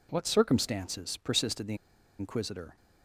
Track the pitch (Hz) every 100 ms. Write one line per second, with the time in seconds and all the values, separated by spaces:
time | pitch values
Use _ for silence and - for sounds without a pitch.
0 | _ 170 - - 226 123 - 104 92 -
1 | 85 - - 123 117 - 104 107 _ _
2 | _ - 98 117 101 92 82 - _ _